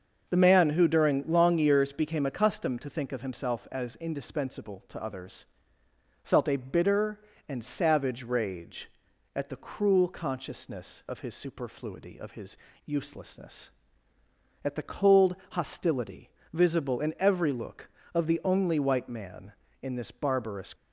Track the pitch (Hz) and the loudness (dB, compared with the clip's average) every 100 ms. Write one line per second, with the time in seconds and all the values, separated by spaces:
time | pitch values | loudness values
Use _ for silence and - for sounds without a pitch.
0 | _ _ _ 175 180 190 156 156 170 160 | _ _ _ 4 8 8 6 4 4 6
1 | 151 139 143 170 170 170 151 139 139 - | 4 2 2 4 4 4 4 4 2 -2
2 | 151 160 139 - 208 - 147 123 143 - | -2 0 -2 2 0 0 -4 -4 -6 -6
3 | 139 127 131 123 127 120 - 131 123 - | -6 -6 -8 -4 -2 -4 -4 -6 -6 -6
4 | 165 147 - 160 131 - 107 98 _ - | -6 -6 -6 -4 -4 -6 -10 -12 _ -8
5 | 110 95 92 - - _ _ _ _ _ | -6 -8 -12 -16 -20 _ _ _ _ _
6 | _ _ - 170 147 139 127 165 175 202 | _ _ 2 2 2 -2 0 0 2 2
7 | 214 208 - _ - 131 - - 165 156 | 0 -6 -20 _ -10 -8 -6 0 2 4
8 | 135 123 120 123 104 90 90 - - _ | 2 -4 -2 0 0 -4 -10 -14 -16 _
9 | _ _ _ 135 - 131 - - 208 190 | _ _ _ -8 -6 -10 -12 -2 4 4
10 | 180 - 160 131 - 127 - 101 - - | 2 -2 -4 -4 -6 -10 -8 -10 -10 -12
11 | - 127 123 - 139 - 120 - 117 95 | -10 -8 -8 -8 -10 -8 -10 -8 -10 -8
12 | 92 92 107 - 95 - - _ - 147 | -14 -12 -12 -10 -12 -14 -20 _ -4 -4
13 | - - - - - - - _ _ _ | -4 -10 -14 -14 -16 -16 -18 _ _ _
14 | _ _ _ _ _ _ 147 - - - | _ _ _ _ _ _ -6 -6 -10 2
15 | 196 196 185 175 - - 147 - 170 135 | 6 8 6 0 -8 -6 -6 -2 0 0
16 | 117 92 - _ _ 160 175 165 139 123 | -4 -10 -18 _ _ 2 4 4 0 0
17 | 151 160 196 185 160 127 113 - - _ | 0 2 2 4 0 0 -6 -12 -20 _
18 | - 170 160 165 190 190 180 160 135 131 | -2 -2 2 0 2 2 2 2 2 0
19 | 120 117 92 98 98 _ _ _ 135 123 | -2 -10 -10 -12 -16 _ _ _ -6 -6
20 | 117 - 143 131 110 101 95 - _ | -6 -4 -2 0 -2 -8 -10 -14 _